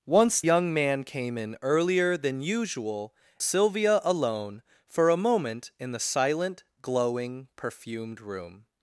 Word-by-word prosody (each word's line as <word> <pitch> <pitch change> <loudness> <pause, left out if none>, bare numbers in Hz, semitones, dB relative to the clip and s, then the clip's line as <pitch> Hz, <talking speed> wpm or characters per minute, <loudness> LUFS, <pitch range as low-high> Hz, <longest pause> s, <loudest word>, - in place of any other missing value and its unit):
Once 210 - +6
young 170 +1 +3
man 140 -3 +1
came 125 -3 -6
in 110 0 -7
earlier 180 +5 +3
than 140 -4 -3
usual 130 - -4 0.3
Sylvia 210 +2 +4
alone 110 - -2 0.2
for 165 0 +3
a 170 - +5
moment 180 - -1
in 125 0 -8
the 115 - -7
silent, 155 - 0 0.2
glowing, 125 +1 -2
perfumed 115 -1 -9
room. 95 -1 -12
135 Hz, 130 wpm, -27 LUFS, 115-180 Hz, 0.3 s, Once